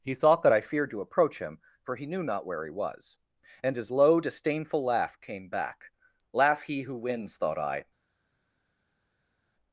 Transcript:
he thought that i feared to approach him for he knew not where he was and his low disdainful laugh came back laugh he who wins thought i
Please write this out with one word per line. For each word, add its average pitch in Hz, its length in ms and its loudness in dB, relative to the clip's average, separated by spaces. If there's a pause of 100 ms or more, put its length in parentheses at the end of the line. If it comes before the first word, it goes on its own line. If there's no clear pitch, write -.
he 135 120 -6
thought 156 300 6
that 139 100 8
i 110 100 6
feared 147 300 -4
to 107 100 -6
approach - 380 0
him 80 200 -10 (260)
for 127 100 -6
he 139 120 -10
knew 180 160 -6
not 104 220 -4
where 80 200 -6
he 76 60 -10
was 90 460 -8 (460)
and 131 120 0
his 117 160 -6
low 147 300 6
disdainful 151 640 -2
laugh 117 380 0
came 95 280 -12
back 90 420 -8 (420)
laugh 147 300 4
he 139 200 -6
who 127 140 -8
wins 117 400 -6
thought 80 220 -2
i 73 260 -4 (1900)